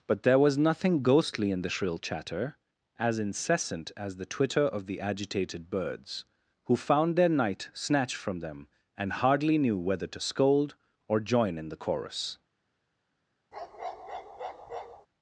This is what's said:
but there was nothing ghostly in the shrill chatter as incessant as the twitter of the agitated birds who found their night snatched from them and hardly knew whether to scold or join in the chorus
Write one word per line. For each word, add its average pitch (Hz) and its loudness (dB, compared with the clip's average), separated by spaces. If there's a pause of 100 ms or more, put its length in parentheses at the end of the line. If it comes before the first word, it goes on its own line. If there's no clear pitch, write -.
but 104 -2
there 131 6
was 143 4
nothing 160 2
ghostly 127 4
in 90 -2
the 87 -4
shrill 87 -2
chatter 90 -6 (420)
as 113 0
incessant 101 -2
as 98 -8
the 92 -8
twitter 139 0
of 101 -2
the 95 -6
agitated 95 -4
birds 78 -6 (400)
who 123 4
found 156 2
their 175 6
night 127 0
snatched - 0
from 92 -6
them 73 -10 (300)
and 98 -4
hardly 143 2
knew 120 2
whether 87 -2
to - -14
scold 139 2 (320)
or 107 2
join 107 2
in 80 -8
the 78 -8
chorus - -4 (2750)